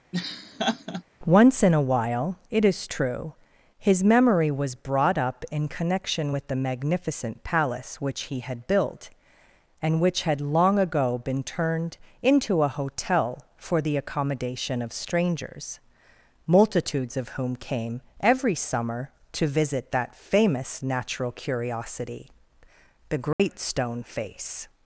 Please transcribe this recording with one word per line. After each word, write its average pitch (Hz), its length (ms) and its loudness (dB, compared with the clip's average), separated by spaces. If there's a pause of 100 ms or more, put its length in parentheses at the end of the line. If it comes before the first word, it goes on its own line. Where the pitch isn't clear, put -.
(1200)
Once 214 380 8
in 190 100 6
a 151 100 4
while, 127 540 0 (140)
it 208 140 2
is 196 240 2
true, 143 440 -4 (460)
his 185 240 2
memory 208 480 6
was 139 240 -2
brought 135 420 0
up 127 360 -2
in 151 160 -2
connection 170 680 -2
with 139 160 -4
the 131 80 -2
magnificent 131 880 -4
palace 139 560 -2
which 139 240 -4
he 131 160 -6
had 120 280 -8
built, - 420 0 (720)
and 160 180 2
which 180 220 2
had 147 180 0
long 170 400 2
ago 135 460 0
been 135 180 -2
turned 165 540 -2 (240)
into 247 400 4
a 143 80 2
hotel 135 760 -2 (140)
for 165 240 -2
the 147 160 0
accommodation 131 840 -4
of 117 120 -6
strangers, - 840 -4 (720)
multitudes 160 680 2
of 123 120 -6
whom 127 240 -4
came, 117 460 -4 (220)
every 240 340 2
summer, 120 540 -4 (240)
to 165 120 0
visit 143 460 -2
that 123 240 -2
famous 185 680 0
natural 127 500 -4
curiosity, 120 1000 -8 (760)
the 147 100 -2
Great 147 400 -2
Stone 120 440 -4
Face. - 680 -10 (180)